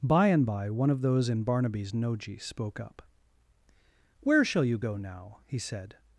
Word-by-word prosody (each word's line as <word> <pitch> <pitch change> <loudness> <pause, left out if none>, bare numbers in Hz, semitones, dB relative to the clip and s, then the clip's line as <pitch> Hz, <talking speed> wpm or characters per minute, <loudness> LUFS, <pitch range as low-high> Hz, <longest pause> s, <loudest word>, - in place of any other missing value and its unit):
By 160 +8 +6
and 155 -10 +5
by 100 -1 -4
one 130 +6 +2
of 140 -2 +1
those 130 -2 +2
in 110 -2 -1
Barnaby's 110 -4 -1
noji 115 -3 -4
spoke 105 -3 -8
up. - - -13 1.2
"Where 295 +1 +6
shall 175 - +2
you 120 -2 0
go 105 -1 -4
now?" 95 0 -13
he 130 - -6
said. 105 -1 -9
115 Hz, 175 wpm, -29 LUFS, 105-135 Hz, 1.2 s, By